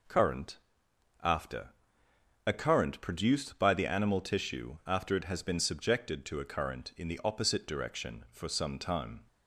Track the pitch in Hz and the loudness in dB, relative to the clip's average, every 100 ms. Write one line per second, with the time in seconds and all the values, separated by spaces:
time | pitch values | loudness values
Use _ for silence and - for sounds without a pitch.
0 | - - 92 64 - - _ _ _ _ | 2 4 4 2 -8 -14 _ _ _ _
1 | _ _ 98 80 - 57 - _ _ _ | _ _ 2 2 0 -10 -10 _ _ _
2 | _ _ _ _ - - 147 160 73 - | _ _ _ _ -2 0 4 4 4 -2
3 | - 85 110 139 - - 98 95 78 98 | -6 0 4 4 0 2 4 4 2 2
4 | 104 95 - 98 - 65 58 76 - 92 | 2 2 0 -2 -2 -6 -8 -12 -2 -2
5 | - 95 87 90 - 87 - 82 - 120 | 2 0 0 -4 -2 0 0 0 0 0
6 | - 76 69 73 69 - 67 64 - - | 0 -6 -4 -6 -4 -4 -2 -4 -10 -8
7 | 85 85 107 - 110 104 - 73 60 - | -6 -2 -2 0 0 0 -2 -4 -4 -6
8 | - 57 - - 80 - 78 67 - 85 | -10 -10 -16 -10 -4 -2 -2 -4 -2 -2
9 | 58 57 - _ | -4 -12 -18 _